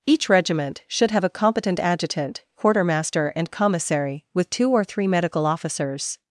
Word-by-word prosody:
Each 305 -2 +3
regiment 165 -7 +2
should 230 -2 +2
have 205 -2 +1
a 185 - +2
competent 210 -1 0
adjutant, 165 -5 -2
quartermaster, 165 -7 +1
and 165 +1 -3
commissary, 155 -7 -1
with 180 -1 0
two 250 +2 +1
or 235 -4 +4
three 195 +1 -3
medical 175 -4 +1
officers. 155 -3 -3
175 Hz, 150 wpm, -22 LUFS, 155-205 Hz, -, or